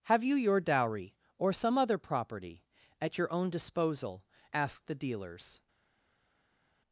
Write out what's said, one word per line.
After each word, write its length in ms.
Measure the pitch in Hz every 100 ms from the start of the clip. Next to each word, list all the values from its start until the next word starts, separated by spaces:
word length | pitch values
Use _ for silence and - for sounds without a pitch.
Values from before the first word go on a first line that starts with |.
"Have 200 | - 226
you 120 | 247
your 240 | 285 220 196
dowry, 560 | 165 135 120 107 92 _ _ _
or 160 | 185
some 240 | 185 233 254
other 200 | 247 202
property, 640 | - 135 113 107 90 85 _ _ _ _
at 180 | 156 -
your 140 | 175
own 180 | 175 185
disposal?" 760 | 165 - - 160 143 110 92 _ _ _
asked 340 | 147 143 - -
the 80 | 143
dealers. 680 | 135 110 92 85 - - _ _ _ _ _ _ _ _ _ _ _ _ _